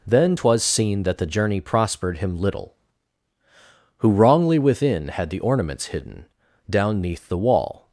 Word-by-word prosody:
Then 170 Hz, -, +3 dB
'twas 115 Hz, -9 st, +2 dB
seen 105 Hz, -3 st, +1 dB
that 90 Hz, -1 st, -2 dB
the 90 Hz, -, -3 dB
journey 105 Hz, +4 st, -2 dB
prospered 95 Hz, -5 st, -2 dB
him 90 Hz, -3 st, -5 dB
little 100 Hz, +1 st, -5 dB, 1.2 s
Who 110 Hz, -, +3 dB
wrongly 150 Hz, +10 st, +5 dB
within 135 Hz, -, 0 dB
had 90 Hz, 0 st, -6 dB
the 95 Hz, -, -7 dB
ornaments 100 Hz, -, -2 dB
hidden -, -, -11 dB, 0.4 s
Down 105 Hz, 0 st, 0 dB
'neath 85 Hz, -2 st, -7 dB
the 90 Hz, -, -4 dB
wall. 125 Hz, +7 st, 0 dB
105 Hz, 150 wpm, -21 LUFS, 90-120 Hz, 1.2 s, wrongly